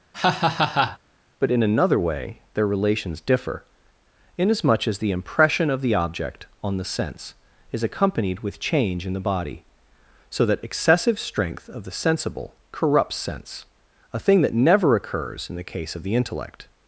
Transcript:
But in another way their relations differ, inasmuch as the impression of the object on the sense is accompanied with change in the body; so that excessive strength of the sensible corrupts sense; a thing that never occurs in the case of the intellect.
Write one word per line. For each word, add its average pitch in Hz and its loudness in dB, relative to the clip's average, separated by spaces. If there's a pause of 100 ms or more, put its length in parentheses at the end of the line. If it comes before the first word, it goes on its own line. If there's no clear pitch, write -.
(1400)
But 131 2
in 120 4
another 120 4
way 78 -4 (120)
their 107 2
relations 101 0
differ, - -2 (720)
inasmuch 175 2
as 104 -4
the 104 0
impression 151 2
of 135 -2
the 120 2
object 82 -4 (180)
on 98 -2
the 90 -4
sense - -8 (380)
is 117 -2
accompanied 107 0
with 104 -6
change 92 0
in 92 -2
the 95 -4
body; 90 -4 (640)
so - 2
that 104 0
excessive - 2
strength - -6
of 135 -12
the 92 -10
sensible 76 -4 (140)
corrupts - 2
sense; - -10 (460)
a 120 -4
thing 190 6
that 127 2
never 151 6
occurs 71 -4
in 87 -6
the 87 -8
case 82 -8
of 82 -8
the 98 0
intellect. - -4 (200)